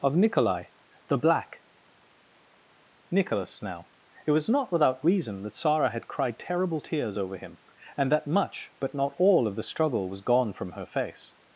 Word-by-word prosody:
Of 140 +1 +3
Nikolai, 220 +6 +3 0.5
the - - +3
black. - - +2 1.5
Nicholas, 175 - 0
now: 90 -4 -8 0.4
It 150 - +2
was 155 +4 +2
not 270 -1 +2
without 140 -6 +3
reason 160 - +1
that 105 0 -7
Sara 155 +2 +2
had 115 - -7
cried 120 -2 -3
terrible 175 -3 -1
tears 115 -11 -3
over 95 -1 -3
him, 95 - -13 0.4
and 135 -1 +2
that 150 - +3
much, 180 +7 -1
but 135 +1 -4
not 140 0 -1
all, 180 -7 +6
of 100 -2 -3
the - - -2
struggle 125 -12 0
was 95 +1 -7
gone 120 -1 +2
from 90 -1 -8
her - - -8
face. - - -4
140 Hz, 170 wpm, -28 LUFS, 105-170 Hz, 1.5 s, all